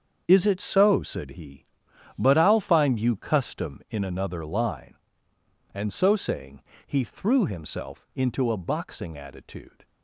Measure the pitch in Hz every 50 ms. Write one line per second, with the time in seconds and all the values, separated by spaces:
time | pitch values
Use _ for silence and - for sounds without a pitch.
0 | _ _ _ _ _ - 185 190 175 208 190 - - - - 190 202 214 185 101
1 | 78 - - 98 - 98 82 85 80 71 69 - _ _ _ _ _ _ _ -
2 | - - - - 104 131 139 156 165 196 220 220 - - 170 156 147 143 123 104
3 | 110 120 117 - - - 156 143 131 - - - 87 76 69 - - _ - 104
4 | 101 95 87 92 98 92 87 85 80 78 85 107 120 107 78 - - - - _
5 | _ _ _ _ _ _ _ _ _ _ _ _ _ _ - 98 107 104 - -
6 | 180 196 214 202 - - 92 71 67 69 69 71 _ _ - - _ _ - 139
7 | 123 - _ - - 202 262 269 208 113 101 85 82 - - 90 69 69 71 _
8 | _ _ _ 131 131 127 - - 127 117 113 98 85 87 143 165 170 - - -
9 | 98 82 80 73 71 71 - 67 - - - 76 60 62 _ _ - _ _ _